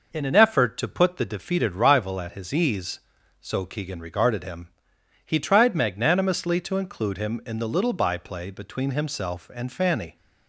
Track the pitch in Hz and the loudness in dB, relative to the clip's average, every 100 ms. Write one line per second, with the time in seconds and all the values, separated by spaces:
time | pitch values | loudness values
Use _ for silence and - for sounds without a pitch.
0 | _ 156 139 165 220 - 123 - 110 - | _ -4 4 6 6 6 2 0 -6 2
1 | 175 - 104 101 - 175 113 87 123 139 | 2 2 -4 -4 -2 0 0 2 4 4
2 | 95 95 85 - 90 151 165 101 85 - | 2 -6 -6 -8 -4 0 0 0 -6 -12
3 | _ _ _ _ - 101 87 - 92 87 | _ _ _ _ -4 -4 -2 -8 -8 -8
4 | 82 98 120 107 87 85 87 _ _ _ | -6 0 2 0 -6 -12 -14 _ _ _
5 | _ _ _ 156 - 202 240 180 113 92 | _ _ _ -4 4 4 4 2 -2 0
6 | 123 185 190 180 175 175 - 190 190 - | 2 2 0 -2 -2 -2 -2 -4 -4 -4
7 | 104 92 107 113 120 113 113 147 240 196 | -4 -2 -4 -4 -6 -4 -2 0 0 0
8 | 95 87 - 90 90 95 101 - 135 131 | 0 0 -6 -8 -8 -10 -10 -4 -2 -2
9 | 151 - 92 87 - 120 120 - 185 139 | -4 -4 -4 -6 -10 -8 -8 0 0 0
10 | 82 _ _ _ | -4 _ _ _